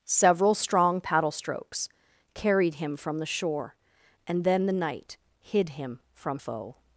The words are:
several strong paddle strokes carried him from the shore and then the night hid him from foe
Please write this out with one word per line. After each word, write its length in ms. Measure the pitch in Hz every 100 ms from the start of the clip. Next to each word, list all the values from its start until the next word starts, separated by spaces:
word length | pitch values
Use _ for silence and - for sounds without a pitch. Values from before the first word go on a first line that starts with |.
several 500 | - - 190 175 202
strong 460 | 214 - 190 175 180
paddle 300 | - 160 156
strokes 560 | - - 131 - - - _ _ _ _
carried 420 | - 208 196 175
him 220 | 147 151 143
from 220 | 160 156
the 60 |
shore 500 | 151 - 175 147 127 _ _ _ _ _
and 180 | - 175
then 220 | 180 185
the 80 | 190
night 440 | 180 160 123 - - _ _
hid 280 | - 208 170
him 300 | 139 135 117 _
from 260 | _ 156 135
foe 400 | - 117 101 - _